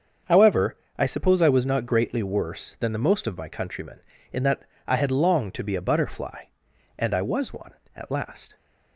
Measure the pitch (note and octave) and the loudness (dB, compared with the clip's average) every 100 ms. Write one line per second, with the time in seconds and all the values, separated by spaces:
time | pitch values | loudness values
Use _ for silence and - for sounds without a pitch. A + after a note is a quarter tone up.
0 | _ _ _ F3+ G#3+ B2 G#2 - _ - | _ _ _ 8 8 6 0 -2 _ -2
1 | C3 F3 - F#3 D#3+ C3 C3 C3+ A#2+ A#2 | -2 2 2 4 4 4 2 -2 2 0
2 | A#2 A#2+ G2 G2+ E2 E2 - - A2+ G#2+ | 2 -2 0 -2 -2 -6 -12 -4 -4 0
3 | C3+ G3+ - F2 D#2+ - F#2 - D#2 - | 0 0 -2 -6 -10 -8 -8 -8 -12 -14
4 | _ _ _ B2+ C3+ - _ _ - B2 | _ _ _ -2 -2 -2 _ _ -4 -2
5 | C3+ C3 F3 E3+ G#2 - G#2 F#2 G2 D#3 | 0 2 2 0 -2 -6 -4 -4 0 -2
6 | C#3+ - C2+ - - _ _ _ _ - | -2 -6 -10 -10 -20 _ _ _ _ -6
7 | A#2 F#2+ G2+ A3+ C4 - - _ _ - | -2 -2 -2 -4 -4 -10 -16 _ _ -16
8 | - C#3+ - - - - _ _ _ | -6 -6 -6 -14 -20 -20 _ _ _